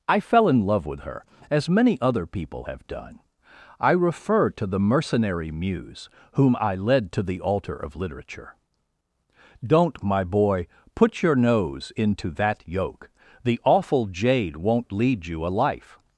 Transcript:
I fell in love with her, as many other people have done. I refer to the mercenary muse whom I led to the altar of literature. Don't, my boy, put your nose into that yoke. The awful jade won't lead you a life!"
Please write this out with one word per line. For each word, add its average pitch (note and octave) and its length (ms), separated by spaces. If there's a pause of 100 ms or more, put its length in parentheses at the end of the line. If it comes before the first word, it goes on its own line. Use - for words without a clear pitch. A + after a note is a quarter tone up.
I F#3+ 120
fell A3+ 280
in B2+ 180
love G2 200
with C#2 160
her, C2 240 (240)
as D3 200
many G#3+ 320
other F#2 240
people D2 400
have - 240
done. - 340 (600)
I B2 100
refer F3 600
to - 160
the F#2+ 120
mercenary G2+ 720
muse D#2+ 580 (240)
whom C3+ 260
I G#2 160
led G#2 380
to A2 100
the F2+ 180
altar F#2+ 340
of - 200
literature. - 600 (1120)
Don't, D#3+ 380
my G2 200
boy, F#2+ 440 (280)
put - 280
your E3 120
nose A2 600
into G#2 340
that G#2 360
yoke. - 440 (320)
The A#2+ 220
awful D3+ 420
jade G2 500
won't A2 360
lead G#2+ 340
you E2 180
a F2 40
life!" G#2 500 (180)